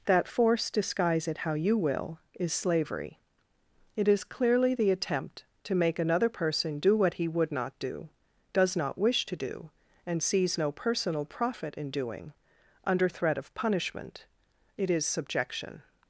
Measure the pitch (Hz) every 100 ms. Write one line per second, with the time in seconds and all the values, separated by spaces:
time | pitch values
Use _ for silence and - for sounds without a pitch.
0 | - 185 - - 226 226 - 220 196 -
1 | 175 165 160 156 165 156 175 226 156 -
2 | - 160 _ - 170 - 185 165 147 80
3 | 73 - _ _ _ _ _ _ _ -
4 | 208 202 - - 240 247 254 254 208 185
5 | - 147 160 - _ _ - 185 170 165
6 | 165 170 233 - 160 151 160 147 185 214
7 | 185 - 170 165 160 139 123 _ 131 -
8 | 160 _ _ _ _ 196 185 180 139 -
9 | 214 254 - 156 131 - 156 _ _ _
10 | - 170 - 196 185 - 151 - 233 233
11 | 185 156 147 - 240 233 156 - 143 143
12 | 120 101 85 - _ _ _ _ - 185
13 | 185 - 165 139 - - 226 190 - -
14 | - - - _ _ _ _ - 185 170
15 | - - 143 143 127 - - - _ _